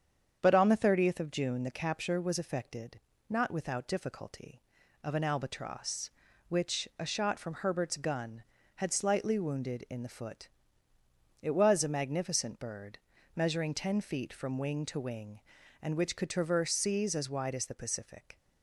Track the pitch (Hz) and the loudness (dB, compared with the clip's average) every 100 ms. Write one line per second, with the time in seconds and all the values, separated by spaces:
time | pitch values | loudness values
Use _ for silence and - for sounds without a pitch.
0 | _ _ _ _ 185 185 202 220 214 185 | _ _ _ _ 8 8 8 8 6 6
1 | 180 175 156 - 131 123 127 - 165 160 | 4 2 -4 0 0 0 -2 -2 -4 -2
2 | - 175 180 175 165 135 - 117 117 - | -2 0 0 -2 -2 -4 -4 -12 -12 -16
3 | _ _ _ 220 240 165 - 123 - 190 | _ _ _ -2 0 -2 -2 -6 -2 -4
4 | 131 - - - - 127 _ _ _ _ | -4 -10 -14 -14 -18 -20 _ _ _ _
5 | 151 151 151 143 127 - 113 - - - | -4 0 0 0 -2 -6 -8 -8 -8 -8
6 | - _ _ _ _ 175 175 - - - | -10 _ _ _ _ -2 0 -4 -6 -8
7 | 165 - 202 - 175 156 196 175 170 - | -6 0 0 -2 -6 -2 0 0 -2 -2
8 | 151 135 117 113 - _ _ - 185 - | -2 -2 -6 -12 -18 _ _ -6 -2 0
9 | 202 202 214 214 165 139 127 123 - 123 | 2 2 2 0 2 -2 -2 -6 -6 -8
10 | 120 - 113 - - _ _ _ _ _ | -8 -8 -10 -10 -20 _ _ _ _ _
11 | _ _ _ _ 156 151 208 185 151 147 | _ _ _ _ 0 6 8 6 4 0
12 | 135 156 175 165 117 107 117 104 101 - | 0 0 0 -2 -2 -8 -10 -8 -12 -16
13 | _ _ _ - 165 160 156 147 190 208 | _ _ _ 0 0 2 -2 -2 0 0
14 | - 147 120 - 135 131 143 147 151 151 | 0 -4 -4 -6 -4 -2 -2 -2 -2 -4
15 | 127 113 104 107 _ - - - 156 156 | -4 -6 -10 -16 _ -20 -20 -8 -2 0
16 | 175 - 175 185 165 175 165 - 202 202 | 0 0 -2 0 2 2 2 0 0 0
17 | 208 160 135 139 131 127 - 123 117 - | 0 -2 -2 -2 -2 -4 -6 -8 -6 -6
18 | - - _ - _ _ | -6 -20 _ -20 _ _